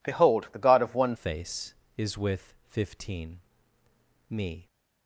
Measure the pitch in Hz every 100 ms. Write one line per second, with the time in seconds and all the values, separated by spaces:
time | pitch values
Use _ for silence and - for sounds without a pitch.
0 | - 135 165 110 - 113 127 127 117 123
1 | 127 117 92 80 87 - - _ _ -
2 | 107 104 101 95 - _ _ - 101 -
3 | - 90 80 87 _ _ _ _ _ _
4 | _ _ _ 110 92 85 - _ _ _